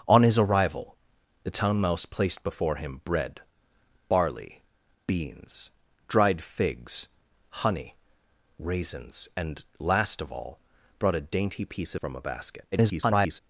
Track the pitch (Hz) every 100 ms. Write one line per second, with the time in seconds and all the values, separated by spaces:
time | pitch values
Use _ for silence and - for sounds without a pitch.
0 | - 117 120 113 101 98 92 - - _
1 | _ _ _ _ - - 101 104 92 85
2 | - - 95 - 85 - 82 73 73 67
3 | - 85 65 - - _ _ _ _ _
4 | _ 92 82 58 50 - _ _ _ _
5 | - 90 71 - - - - _ _ _
6 | - 113 101 85 - - 90 60 60 -
7 | - _ _ _ _ - - 85 - _
8 | _ _ _ _ _ - 82 90 85 71
9 | 60 - - - 82 71 - _ 80 98
10 | 104 - 73 60 58 - _ _ _ _
11 | 101 82 73 95 98 - 101 - 85 -
12 | 76 65 65 64 - - _ 117 113 -
13 | 117 104 92 -